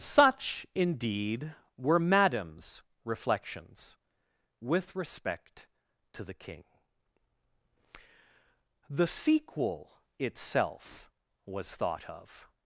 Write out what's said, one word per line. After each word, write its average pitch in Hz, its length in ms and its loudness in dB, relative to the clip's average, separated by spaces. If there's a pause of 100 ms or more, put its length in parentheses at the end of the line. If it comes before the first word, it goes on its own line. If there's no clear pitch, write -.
Such, - 720 4
indeed, 120 800 -2 (240)
were 151 220 4
Madame's 156 800 2 (240)
reflections 104 920 -4 (600)
with 165 360 -2
respect - 720 -8 (460)
to 117 100 -10
the 92 100 -10
king. 80 300 -14 (2250)
The 147 160 2
sequel 147 960 -2 (160)
itself - 920 -4 (340)
was 95 300 -8
thought 85 340 -4
of. 85 380 -18 (180)